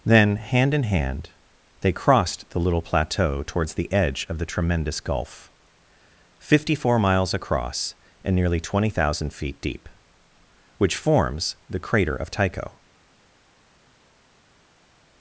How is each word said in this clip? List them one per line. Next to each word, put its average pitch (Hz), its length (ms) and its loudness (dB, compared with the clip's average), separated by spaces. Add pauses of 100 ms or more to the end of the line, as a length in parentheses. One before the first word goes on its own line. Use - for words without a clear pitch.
Then, 107 340 6
hand 127 360 2
in 147 100 0
hand, 76 460 -2 (520)
they 95 100 2
crossed 101 600 0
the - 80 -2
little 85 220 2
plateau 78 640 0
towards 82 280 -4
the - 180 -4
edge 85 380 0
of 80 100 -6
the 82 60 -2
tremendous 82 560 -2
gulf, - 500 -8 (840)
fifty 151 360 0
four 120 260 2
miles 95 340 2
across 69 640 -6 (280)
and 95 100 0
nearly 87 280 0
twenty 104 280 -2
thousand 76 440 -2
feet - 280 -8
deep, - 280 -8 (880)
which 98 180 2
forms 85 640 0 (120)
the 90 120 -6
crater 85 340 0
of - 160 -8
Tycho. - 480 -4 (2500)